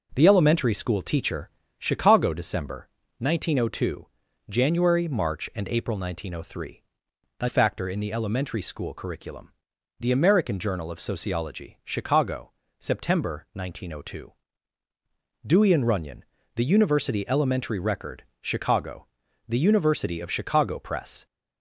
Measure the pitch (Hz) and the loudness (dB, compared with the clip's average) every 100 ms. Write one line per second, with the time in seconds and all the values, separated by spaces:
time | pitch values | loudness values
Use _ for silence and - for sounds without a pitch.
0 | _ 120 165 202 151 - 120 104 - 101 | _ 4 6 8 6 4 2 0 0 -2
1 | - 147 - 76 73 _ _ _ - 139 | 0 -2 0 -4 -8 _ _ _ -6 2
2 | 196 214 101 78 85 92 69 65 - _ | 6 6 4 0 -2 -2 -4 -10 -14 _
3 | _ _ 127 165 - 139 117 - 113 73 | _ _ -2 0 0 2 0 0 -2 -2
4 | - _ _ _ - 101 135 170 175 170 | -12 _ _ _ -4 0 2 2 2 2
5 | 170 123 82 78 - - 101 117 113 104 | 0 0 0 -2 -6 -6 -2 -2 -2 -4
6 | 90 90 98 85 - 95 73 - _ _ | -4 -6 -8 -8 -8 -10 -10 -12 _ _
7 | _ _ _ _ 123 - 107 - 92 101 | _ _ _ _ -2 2 2 2 -4 -4
8 | 104 110 107 117 143 110 - - 85 - | -4 -4 -2 -2 -2 -4 -6 -6 -8 -6
9 | 92 82 82 67 - _ _ _ _ _ | -8 -8 -10 -12 -16 _ _ _ _ _
10 | 120 127 175 208 - 98 101 92 82 85 | 0 2 4 2 0 -4 -2 -4 -6 -4
11 | - 92 104 85 80 - 73 _ - - | -4 -2 -2 -2 -4 -10 -16 _ -8 -8
12 | - 151 113 69 - _ _ _ - 120 | 2 2 2 -6 -10 _ _ _ -4 -2
13 | - 180 98 76 _ 95 92 - 90 76 | 0 0 0 -6 _ -10 -8 -8 -10 -10
14 | - 85 57 _ _ _ _ _ _ _ | -10 -12 -12 _ _ _ _ _ _ _
15 | _ _ _ _ 110 180 208 165 117 98 | _ _ _ _ 2 4 6 4 4 0
16 | 76 64 - _ _ - 123 208 190 147 | -2 -12 -18 _ _ -4 2 4 4 2
17 | - 107 101 139 135 131 - 104 98 98 | 2 -2 0 0 2 0 -2 -2 0 -2
18 | 76 65 _ _ - 107 - 113 76 55 | -6 -12 _ _ -6 -4 2 0 0 -14
19 | _ _ _ _ - 120 175 214 156 151 | _ _ _ _ -4 2 4 4 2 0
20 | 87 85 87 - - 151 131 78 - 76 | -2 -4 -4 -6 0 0 0 -4 -6 -6
21 | - - - _ _ _ | -4 -8 -10 _ _ _